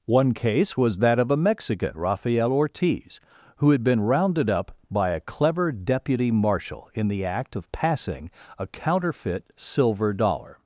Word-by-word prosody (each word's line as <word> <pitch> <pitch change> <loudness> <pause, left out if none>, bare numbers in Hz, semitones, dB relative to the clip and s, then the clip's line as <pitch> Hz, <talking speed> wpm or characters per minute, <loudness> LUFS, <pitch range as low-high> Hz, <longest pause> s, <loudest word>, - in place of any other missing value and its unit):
One 125 +2 +4
case 115 - 0
was 120 -7 +2
that 120 +3 +4
of 125 - +2
a 140 - +3
Mexican, 165 - 0
Rafael 115 +8 0
Ortiz, 150 +5 -1 0.4
who 145 - +4
had 140 -5 +4
been 125 -3 +3
rounded 150 - +2
up - - -2
by - - +1
a - - -2
clever 165 +3 0
deputy 125 +2 -1
marshal 105 -5 -1
in 110 -1 -1
the 100 -1 -2
act 90 -1 -5
of - - -8
passing - - -3 0.3
a - - -6
counterfeit 160 - -3
silver 110 -6 +1
dollar. 95 - -2
125 Hz, 160 wpm, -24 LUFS, 105-145 Hz, 0.4 s, One